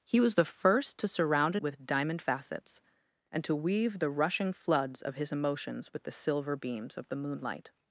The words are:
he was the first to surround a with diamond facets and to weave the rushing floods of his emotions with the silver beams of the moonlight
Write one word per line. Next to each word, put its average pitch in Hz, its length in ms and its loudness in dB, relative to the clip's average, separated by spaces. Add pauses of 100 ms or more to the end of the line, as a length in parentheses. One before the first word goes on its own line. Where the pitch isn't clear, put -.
he - 160 4
was 240 160 4
the 165 100 6
first - 540 2
to 208 80 0
surround 151 480 2
a 170 40 0
with 139 280 -4
diamond 147 360 0
facets - 600 -4 (500)
and 160 120 -2
to 156 120 0
weave 196 440 0
the 156 100 2
rushing 170 440 0
floods 139 480 0
of 143 140 -6
his 147 160 -4
emotions 143 640 -2
with - 100 -8
the - 80 -8
silver 143 440 -2
beams 123 420 -6
of 127 120 -12
the 135 60 -6
moonlight 139 560 -6 (200)